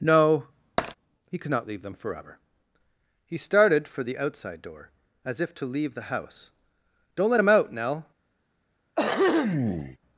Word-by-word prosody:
No, 155 -1 +6 0.8
he 180 - -8
could 150 - -9
not 120 -5 -1
leave 105 -4 -10
them 100 -2 -12
forever. - - -10 0.9
He 165 - -7
started 190 -8 +5
for 135 - -7
the 125 +1 -6
outside 140 +1 -6
door - - -17 0.3
as 130 +5 -6
if 170 -1 -2
to 140 - -6
leave 145 +2 -4
the - - -10
house. - - -8 0.6
'Don't 200 +7 +2
let 225 -4 +6
him 205 - +4
out, 210 0 +6
Nell 140 +7 -4
150 Hz, 140 wpm, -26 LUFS, 130-170 Hz, 0.9 s, No